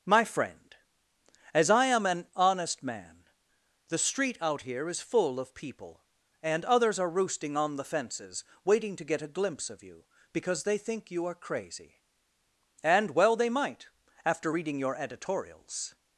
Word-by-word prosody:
My 215 +4 +8
friend, 215 - -4 0.8
as 160 +4 +6
I 235 +5 +8
am 235 -6 +4
an 175 -1 -1
honest 185 -2 +3
man, 90 - -10 0.6
the 165 - -1
street 270 +4 +2
out 155 -3 -1
here 130 +6 -5
is 175 - -3
full 130 0 +1
of 130 0 -8
people, - - -14 0.4
and 160 +1 -1
others 235 -4 +5
are 180 -1 0
roosting 165 -5 -1
on 150 0 0
the 140 - -5
fences, 115 - -5 0.2
waiting 210 -1 +3
to 165 - -11
get 150 0 -1
a 155 - -8
glimpse 190 +6 -3
of - - -16
you, 85 -3 -20 0.3
because 175 +2 -2
they 205 0 +1
think 215 -1 -7
you 175 0 -3
are 175 - -6
crazy. - - -9 0.8
And 210 -1 +5
well 225 +1 +6
they 235 0 +2
might 275 +3 -2 0.4
after 165 -1 +1
reading 155 -3 -2
your 135 0 -1
editorials. 135 -5 -6
170 Hz, 165 wpm, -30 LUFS, 145-205 Hz, 0.8 s, My